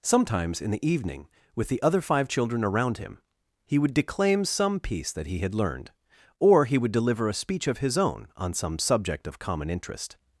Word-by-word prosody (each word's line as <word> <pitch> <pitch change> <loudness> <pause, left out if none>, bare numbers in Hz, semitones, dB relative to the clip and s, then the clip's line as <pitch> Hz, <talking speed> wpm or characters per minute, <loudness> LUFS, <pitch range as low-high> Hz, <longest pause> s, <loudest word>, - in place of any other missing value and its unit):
Sometimes 90 - +2
in 105 - -3
the 105 +8 -3
evening, 165 0 -2 0.3
with - - -3
the - - -2
other 165 +5 +4
five 140 -5 +1
children 120 -3 -1
around 110 +3 +1
him, - - -13 0.5
he 145 - +1
would 145 -1 +2
declaim 195 +7 +2
some 200 +1 +1
piece - - -5
that - - -8
he 90 -1 -5
had 95 0 -3
learned; 95 -12 -3 0.5
or 195 -7 +8
he 135 +1 +2
would 120 -2 -1
deliver 115 -1 +1
a 105 - -4
speech 185 - -3
of 130 -5 0
his 135 - 0
own 195 - 0
on 90 -3 -5
some 80 -2 -3
subject - - 0
of - - -10
common 75 +1 -5
interest. 90 +1 -7
120 Hz, 200 wpm, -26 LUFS, 100-160 Hz, 0.5 s, or